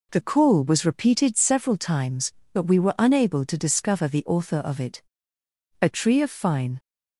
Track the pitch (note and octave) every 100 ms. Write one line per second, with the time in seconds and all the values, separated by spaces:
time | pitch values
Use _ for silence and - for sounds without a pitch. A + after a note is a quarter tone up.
0 | _ F#3 - C#4+ D4+ F3 C3+ D#3 E3+ -
1 | A#3 A#3+ C#4 - - C4 C4 G3+ - D3+
2 | C3 C3 - - _ - F3 F#3 F#3+ -
3 | A#3+ C#4 A3+ C#3+ C3+ D#3 D#3+ - - G3
4 | D3+ D3 - F3 E3+ D#3 C#3 C3+ B2 -
5 | _ _ _ _ _ _ _ _ F3 -
6 | A3 C4 D4 - F#3+ C#3+ B2+ B2+ _ _
7 | _